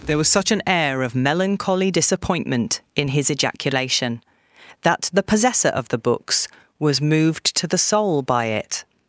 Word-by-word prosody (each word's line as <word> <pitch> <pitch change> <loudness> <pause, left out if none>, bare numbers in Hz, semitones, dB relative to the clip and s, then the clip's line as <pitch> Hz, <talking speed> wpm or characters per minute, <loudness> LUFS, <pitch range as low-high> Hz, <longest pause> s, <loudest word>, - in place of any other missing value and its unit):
There 150 -1 0
was 155 0 +3
such 200 +2 +3
an 210 -3 +1
air 150 -8 +1
of 125 -1 -4
melancholy 190 +7 0
disappointment 170 -7 0 0.2
in 145 -1 0
his 140 0 +1
ejaculation, 130 -4 -1 0.6
that - - +1
the 200 +1 +2
possessor 225 +5 +3
of 130 -3 -3
the 125 - -1
books 120 +1 0 0.3
was 145 -2 +1
moved 155 +1 +1
to 180 - +1
the 185 - -1
soul 195 -7 +2
by 125 -3 -1
it. 110 -1 -4
150 Hz, 160 wpm, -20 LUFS, 130-190 Hz, 0.6 s, was